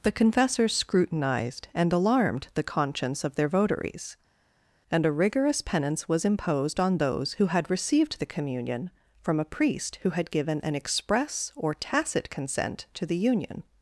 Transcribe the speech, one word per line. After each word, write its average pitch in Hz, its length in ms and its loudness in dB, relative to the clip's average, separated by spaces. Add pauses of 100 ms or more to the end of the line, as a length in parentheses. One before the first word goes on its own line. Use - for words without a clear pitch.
The 214 80 2
confessors 226 640 2
scrutinized 135 1000 0
and 170 180 2
alarmed 175 600 2
the 151 80 0
conscience 143 600 -2
of 147 120 -4
their 147 120 0
votaries, - 680 -2 (760)
and 160 140 2
a 156 60 4
rigorous 240 500 2
penance 151 440 0
was 165 200 2
imposed 151 520 0
on 185 200 2
those 139 360 0
who 208 120 4
had 170 240 0
received 294 500 0
the 151 60 -2
communion 127 640 -4 (320)
from 156 180 2
a 156 60 -2
priest - 560 -2
who 190 80 2
had 170 200 -2
given 151 340 0
an - 100 0
express - 800 -2
or 160 200 -2
tacit - 540 -2
consent - 680 -6
to - 120 -6
the 170 100 -2
union. 202 460 0 (200)